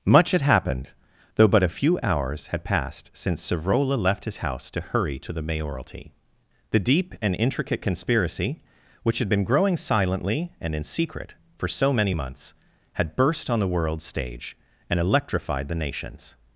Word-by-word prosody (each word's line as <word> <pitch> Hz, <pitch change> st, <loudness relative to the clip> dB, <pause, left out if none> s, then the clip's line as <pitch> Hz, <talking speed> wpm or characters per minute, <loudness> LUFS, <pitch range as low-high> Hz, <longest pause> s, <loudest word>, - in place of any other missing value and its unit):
Much 165 Hz, +4 st, +8 dB
had 180 Hz, -, +3 dB
happened, 95 Hz, -, +2 dB, 0.5 s
though 110 Hz, 0 st, +8 dB
but 100 Hz, -1 st, +5 dB
a -, -, +4 dB
few 150 Hz, -, +1 dB
hours 75 Hz, -3 st, -1 dB
had -, -, -4 dB
passed -, -, -2 dB
since -, -, -1 dB
Savrola 105 Hz, -, +1 dB
left 95 Hz, +2 st, +1 dB
his 110 Hz, -2 st, -2 dB
house 70 Hz, -4 st, -5 dB
to -, -, -3 dB
hurry 70 Hz, -2 st, -2 dB
to 85 Hz, -, -8 dB
the 80 Hz, -, -5 dB
Mayoralty. 75 Hz, -4 st, -6 dB, 0.6 s
The 110 Hz, -, +5 dB
deep 150 Hz, -, +2 dB
and 100 Hz, -4 st, +1 dB
intricate 120 Hz, +5 st, -1 dB
conspiracy, -, -, 0 dB, 0.4 s
which 115 Hz, -, +1 dB
had 120 Hz, -, 0 dB
been 100 Hz, 0 st, +2 dB
growing 175 Hz, -, +3 dB
silently 100 Hz, -, 0 dB
and 80 Hz, -2 st, -4 dB
in 75 Hz, -1 st, -4 dB
secret 165 Hz, -1 st, -1 dB, 0.2 s
for -, -, -2 dB
so 135 Hz, +1 st, +3 dB
many 105 Hz, -6 st, +2 dB
months, 70 Hz, -7 st, -5 dB, 0.4 s
had 80 Hz, -3 st, -3 dB
burst 150 Hz, +4 st, +2 dB
on 120 Hz, -2 st, +2 dB
the 100 Hz, -, +1 dB
world's 80 Hz, -3 st, -1 dB
stage -, -, -5 dB, 0.4 s
and 85 Hz, 0 st, +2 dB
electrified 70 Hz, -5 st, 0 dB
the 85 Hz, -, -5 dB
nations. 70 Hz, -5 st, -6 dB
95 Hz, 170 wpm, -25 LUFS, 80-130 Hz, 0.6 s, Much